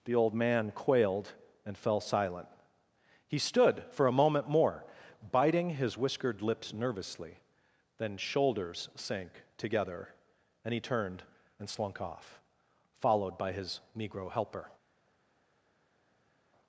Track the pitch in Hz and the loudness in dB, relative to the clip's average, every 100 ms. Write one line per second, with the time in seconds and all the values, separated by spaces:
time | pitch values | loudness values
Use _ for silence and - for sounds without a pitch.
0 | - 120 110 113 117 120 107 - - 127 | 2 4 4 2 2 2 0 -2 4 6
1 | 104 98 101 - - _ 107 95 117 104 | 6 2 -6 -18 -20 _ -14 -4 0 0
2 | - 104 98 87 - - _ _ _ _ | 2 0 0 -4 -12 -20 _ _ _ _
3 | _ _ _ 147 - 247 226 101 - - | _ _ _ -4 0 6 6 4 -8 2
4 | 131 127 151 147 139 156 127 78 - - | 4 6 4 4 2 4 4 0 -14 -20
5 | - - 110 127 147 170 175 143 123 107 | -20 -20 0 2 4 2 -2 -2 -4 0
6 | 131 - 127 98 107 110 - 107 123 98 | -2 0 -4 -2 -2 -2 -6 -4 -4 -4
7 | - - 82 90 _ _ _ _ _ _ | -8 -12 -14 -16 _ _ _ _ _ _
8 | 110 98 - 143 139 104 87 85 - - | -6 -6 -2 2 2 0 -6 -8 -12 -14
9 | - 104 90 - _ - 113 110 92 87 | -8 -8 -8 -18 _ -10 -2 -2 -2 -8
10 | 90 - _ _ _ _ 113 117 - 123 | -12 -18 _ _ _ _ -6 -6 -2 -2
11 | 98 92 - _ _ _ 104 - 101 - | -2 -8 -16 _ _ _ -12 -6 -6 -4
12 | 92 - - - _ _ _ _ _ _ | -8 -8 -18 -20 _ _ _ _ _ _
13 | 127 110 95 87 95 95 90 - _ 113 | 2 2 0 -4 -6 -4 -8 -10 _ -10
14 | 104 98 92 110 104 95 82 - _ _ | -8 -8 -6 -4 -4 -8 -12 -20 _ _
15 | _ _ _ _ _ _ _ _ _ _ | _ _ _ _ _ _ _ _ _ _
16 | _ _ _ _ _ _ | _ _ _ _ _ _